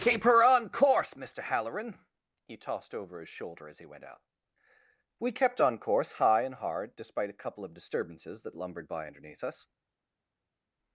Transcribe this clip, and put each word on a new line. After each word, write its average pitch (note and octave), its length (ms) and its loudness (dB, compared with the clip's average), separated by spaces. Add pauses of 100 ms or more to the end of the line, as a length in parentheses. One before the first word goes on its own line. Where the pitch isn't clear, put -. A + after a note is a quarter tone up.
"Keep A3+ 220 2
her A#3 200 8
on A#3+ 260 6
course, C4 460 4
Mister B2+ 280 -10
Halloran," C3+ 560 -4 (440)
he A2 140 -14
tossed - 380 -8
over F2+ 240 -8
his E2 100 -12
shoulder E2 400 -12
as D2 80 -20
he E2+ 80 -18
went D2 180 -18
out. C2+ 200 -18 (960)
We A#3+ 120 -2
kept B3+ 300 2
on B2 160 4
course A2+ 360 0
high A2+ 280 4
and C3 140 -4
hard G#2 400 -6
despite G#2+ 340 -6
a G2+ 120 -16
couple G#2 220 -8
of F#2 120 -12
disturbances F2+ 680 -8
that - 140 -12
lumbered E2+ 320 -8
by D#2+ 200 -6
underneath D2 380 -14
us. C#3+ 220 -10 (1300)